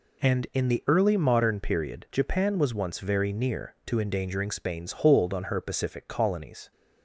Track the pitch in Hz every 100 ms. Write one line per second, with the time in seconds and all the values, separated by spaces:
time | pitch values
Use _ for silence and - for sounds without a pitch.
0 | _ _ 135 127 123 131 127 120 - 170
1 | 202 208 143 117 113 104 - 90 73 65
2 | - - 135 185 196 196 143 107 90 -
3 | 98 101 101 104 127 85 52 _ - 117
4 | 104 95 92 95 101 - 95 85 87 -
5 | 156 127 90 95 95 98 - - 87 -
6 | - - 110 85 71 - - _ _ _